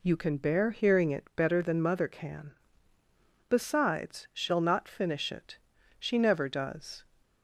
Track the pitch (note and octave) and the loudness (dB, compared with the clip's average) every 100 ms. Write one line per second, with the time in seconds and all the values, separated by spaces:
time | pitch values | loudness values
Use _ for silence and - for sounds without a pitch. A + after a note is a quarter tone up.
0 | F3+ D#3+ E3+ C#3+ D3+ E3 A3 G#3+ G3+ F#3+ | 0 0 0 -2 0 0 0 2 4 4
1 | D#3+ C#3 - - D#3+ F3 E3+ E3 E3 F3+ | 2 -2 -6 -2 2 2 0 0 0 0
2 | E3 - D3 D3+ D3 - _ _ _ _ | -4 -4 -12 -10 -16 -20 _ _ _ _
3 | _ _ _ _ _ B3 - D4+ B3+ D#3+ | _ _ _ _ _ 0 2 0 2 0
4 | - - - - - F3 E3+ F#3+ - - | -6 -14 -16 -8 0 2 4 0 -2 -4
5 | F3+ C#3+ - - - - _ _ _ _ | -2 -2 -4 -8 -16 -20 _ _ _ _
6 | - A#3+ A3+ E3 C#3 C#3 C3+ D3+ - - | -2 2 4 2 0 -4 -6 -8 -14 -18
7 | _ _ _ _ | _ _ _ _